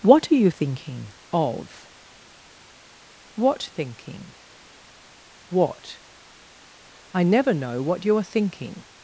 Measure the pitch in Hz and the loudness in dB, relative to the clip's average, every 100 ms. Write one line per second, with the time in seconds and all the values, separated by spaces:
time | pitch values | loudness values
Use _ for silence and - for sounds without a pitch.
0 | 196 302 - 285 196 - 139 131 - 123 | 8 6 6 4 4 2 -6 -6 -10 -14
1 | 107 - - 170 139 107 - - - - | -14 -18 -4 -2 -2 -4 -12 -20 -20 -20
2 | - - - - - - - - - - | -20 -20 -20 -20 -20 -20 -20 -20 -20 -20
3 | - - - - 247 - - - 135 117 | -20 -20 -16 -2 -2 -2 -10 -10 -10 -10
4 | - - - - - - - - - - | -16 -16 -18 -20 -20 -20 -20 -20 -20 -20
5 | - - - - - 180 165 - - - | -20 -20 -20 -20 -4 0 0 -2 -18 -20
6 | - - - - - - - - - - | -20 -20 -20 -20 -20 -20 -20 -20 -20 -20
7 | - 185 175 220 269 170 127 120 139 175 | -8 0 2 2 2 -2 -4 -4 -4 -2
8 | 196 214 190 220 202 - 123 - - - | 0 -2 0 -2 -2 -6 -14 -14 -20 -20